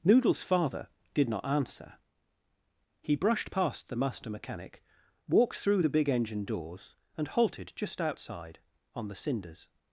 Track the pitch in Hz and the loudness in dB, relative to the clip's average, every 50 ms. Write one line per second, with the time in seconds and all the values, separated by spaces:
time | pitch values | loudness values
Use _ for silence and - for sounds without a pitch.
0 | - 170 226 262 240 226 147 - - - 185 180 170 131 - 73 - - _ _ | 8 8 8 8 8 6 2 2 2 2 2 2 2 0 -2 -4 -8 -10 _ _
1 | _ _ _ 151 139 117 113 98 - 135 139 147 131 - - - - - - _ | _ _ _ 2 2 2 2 -2 0 0 0 0 0 -2 -6 -12 -14 -14 -16 _
2 | _ _ _ _ _ _ _ _ _ _ _ _ _ _ _ _ _ _ _ _ | _ _ _ _ _ _ _ _ _ _ _ _ _ _ _ _ _ _ _ _
3 | _ - 147 147 175 214 226 - - - - 190 185 139 - - - - 127 117 | _ -2 0 2 2 0 0 0 -4 -4 0 0 0 0 -2 -6 -10 -6 -2 -2
4 | 135 135 - - - 117 107 107 - - 123 87 92 - - - _ _ _ _ | 0 -2 -2 -6 -8 -8 -8 -8 -8 -8 -8 -8 -10 -12 -16 -20 _ _ _ _
5 | _ _ _ _ _ - 151 202 247 240 - - - 202 208 196 165 147 - 156 | _ _ _ _ _ 2 4 4 4 2 -2 -4 0 2 2 4 2 4 2 2
6 | 151 143 131 120 117 104 110 104 101 107 113 90 78 80 87 - - - _ _ | 2 2 2 2 0 -2 -2 -4 -2 -2 -4 -4 -4 -8 -10 -12 -16 -20 _ _
7 | _ _ _ - 156 - - 240 240 185 - - 90 - - - 214 170 - - | _ _ _ -6 -6 0 2 2 2 2 0 -6 -12 -12 -8 -8 -8 -8 -4 -4
8 | 170 156 - - - - 101 87 85 82 80 - _ _ _ _ _ _ _ - | -4 -4 -4 -4 -8 -8 -8 -10 -10 -12 -16 -18 _ _ _ _ _ _ _ -6
9 | 110 101 98 - - 151 131 107 90 85 80 - - _ _ _ _ _ | -6 -6 -8 -6 -4 -2 -2 -2 -4 -8 -12 -14 -16 _ _ _ _ _